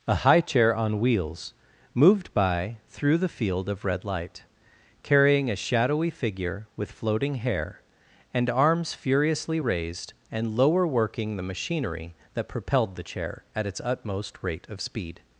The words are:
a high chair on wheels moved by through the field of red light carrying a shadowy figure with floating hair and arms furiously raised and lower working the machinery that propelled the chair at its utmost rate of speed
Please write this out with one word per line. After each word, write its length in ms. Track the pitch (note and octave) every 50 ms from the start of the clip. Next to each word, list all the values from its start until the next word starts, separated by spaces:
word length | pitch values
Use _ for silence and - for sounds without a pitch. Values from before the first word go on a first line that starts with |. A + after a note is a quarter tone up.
| _
a 80 | - G#2
high 260 | - - C3+ D3+ F3
chair 320 | E3 - - B2+ A2+ A2+ G#2
on 240 | G#2+ A2+ G#2+ G#2+ G2+
wheels 540 | A2+ B2+ A#2+ F#2+ E2 D2+ E2 - - - _ _ _ _ _ _ _ _ _
moved 400 | A#2+ C#3 F3+ G#3+ G3+ - - _
by 440 | G#2+ G2 F#2 F2+ F2 F2+ G#2+ A#2 - _ _
through 300 | - - C#3+ C#3+ D#3 E3+
the 100 | F#3 E3+
field 400 | - - A#2 F#2+ F2+ F#2 F#2 G2
of 160 | G2+ F#2+ -
red 180 | G2 F2+ F2+ -
light 400 | G2+ F#2+ E2+ E2+ F2+ _ - - _ _ _ _ _ _ _ _ _ _ _ -
carrying 460 | - D3 C#3+ C#3 C#3+ C#3+ C#3 C#3 B2+
a 60 | G#2
shadowy 540 | - - - B2 A#2 A#2+ C3 D3 D3+ E3 E3+
figure 580 | - - - A2 G2 F#2+ F2+ F2 F2+ G2+ A2 _ _
with 160 | - G#2+ -
floating 440 | - - A2 A2 G#2+ A#2 C#3 C#3+ C#3+
hair 460 | B2 G#2+ B2+ G2+ D#2+ D#2 F#2 - - _ _ _ _ _ _ _ _ _ _ -
and 160 | B2+ B2 B2+
arms 440 | A#2 B2+ C#3 D#3 E3 E3+ E3+ - -
furiously 680 | - - C3 C3 C#3 D3 D#3 D#3 D3+ - - D#3+
raised 560 | D#3+ C#3 A#2+ F#2 E2+ E2 E2 F2 - - - - _ _ _
and 260 | A#2+ A2+ A2+ A2+ G#2+
lower 300 | A2+ C3 D3+ E3 F#3 F#3
working 480 | E3 C3+ A#2+ A2 G#2+ - - A2 G#2+ G#2+
the 80 | F#2+
machinery 720 | F#2 F#2+ F#2 - - - E3+ D#3+ B2+ F2+ E2 E2 E2 F2 - _ _ _ _
that 120 | A#2+ A2
propelled 480 | - - B2 - - C#3+ C3 A2+ G2 F#2
the 80 | F2
chair 440 | F2 - - F#2+ E2+ E2+ F2+ - _ _ _
at 120 | A2 G#2
its 140 | G2+ F#2 - -
utmost 580 | B2 B2+ - _ G#2+ G2 G2 G#2 - - -
rate 240 | - F#2 E2 D#2+ - -
of 120 | G#2+ F#2
speed 420 | - - _ A2+ F2+ E2 E2+ - _ _ _